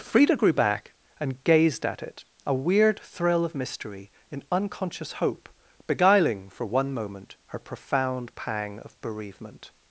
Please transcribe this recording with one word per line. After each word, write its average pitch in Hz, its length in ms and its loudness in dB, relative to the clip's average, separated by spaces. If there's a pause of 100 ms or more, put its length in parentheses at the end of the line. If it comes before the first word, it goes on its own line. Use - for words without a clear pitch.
Frida 285 340 6
grew 202 180 4
back 110 380 0 (280)
and 135 240 -4
gazed 160 420 4
at 98 160 -4
it, - 240 -12 (200)
a 143 80 0
weird 196 500 2
thrill 175 420 0
of 165 100 -6
mystery 104 540 -8 (220)
in 143 200 -10
unconscious 185 640 -4
hope - 340 -4 (400)
beguiling 151 640 2
for - 160 -6
one 131 280 0
moment 101 420 -6 (120)
her - 120 -8
profound 131 760 -4
pang 104 440 -6
of - 120 -16 (100)
bereavement. 107 720 -10 (180)